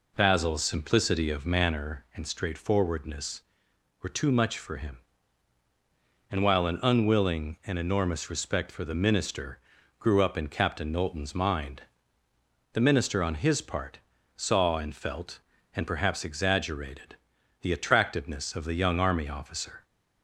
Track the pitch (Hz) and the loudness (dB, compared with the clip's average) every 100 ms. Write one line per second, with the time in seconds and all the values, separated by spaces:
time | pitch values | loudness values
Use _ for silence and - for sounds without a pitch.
0 | _ - 98 95 82 78 - 82 76 113 | _ 2 4 6 2 0 -2 -4 2 2
1 | - 82 78 73 76 90 87 78 73 76 | 2 0 0 -2 0 2 2 0 -6 -10
2 | _ - 82 - 85 80 - 104 90 80 | _ -12 -10 -6 -6 -6 0 2 2 -2
3 | 76 73 - - _ _ _ _ _ _ | -6 -8 -8 -10 _ _ _ _ _ _
4 | - - 151 123 110 - - 73 76 65 | -8 -2 2 4 2 -2 -10 -8 -8 -10
5 | _ _ _ _ _ _ _ _ _ _ | _ _ _ _ _ _ _ _ _ _
6 | _ _ _ 98 101 95 87 87 127 123 | _ _ _ 2 4 4 4 2 2 4
7 | 107 110 95 80 78 82 - 90 85 98 | 4 4 4 0 -4 -8 -6 -4 0 0
8 | 92 82 - 82 - 92 85 - 78 82 | 0 -2 -6 -8 -2 -2 -2 -8 -6 2
9 | 104 101 - - 67 69 _ _ _ _ | 4 2 0 -8 -10 -14 _ _ _ _
10 | 117 101 95 - 78 - 95 - 78 85 | 2 4 4 0 -4 0 0 0 -4 -2
11 | 92 80 71 92 98 85 71 69 - _ | -2 -4 -6 -2 0 0 -6 -14 -20 _
12 | _ _ _ _ _ _ _ 113 131 139 | _ _ _ _ _ _ _ 2 4 4
13 | - 98 82 76 147 147 - 76 69 - | 2 0 0 0 0 -2 -4 -8 -8 -16
14 | _ _ _ - - 104 90 80 78 - | _ _ _ -10 0 2 2 0 -4 -6
15 | - 71 - - _ _ _ - 87 82 | -8 -8 -10 -14 _ _ _ -8 -4 0
16 | 95 - 87 73 95 95 90 73 69 71 | 0 -2 -8 -2 0 0 0 -8 -10 -14
17 | - - _ _ _ _ 90 85 - 120 | -20 -20 _ _ _ _ -4 -2 4 4
18 | 101 87 73 73 - 90 80 85 92 87 | 4 -4 -6 -8 -8 -6 -4 0 2 2
19 | 92 87 73 71 - - - - _ _ | 2 0 -2 -8 -10 -10 -10 -14 _ _
20 | _ _ | _ _